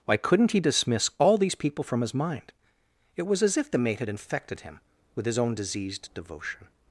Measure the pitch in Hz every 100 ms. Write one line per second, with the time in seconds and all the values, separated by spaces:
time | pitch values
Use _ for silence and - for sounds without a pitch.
0 | - 107 - 180 233 202 151 - - 113
1 | - - 165 214 190 - 147 147 - 120
2 | 113 131 165 151 - _ _ _ _ _
3 | _ - 175 190 208 302 285 139 120 104
4 | 110 104 - 147 - 98 80 78 _ _
5 | _ - 113 117 120 107 98 104 98 90
6 | - 101 82 76 - - 98 _ _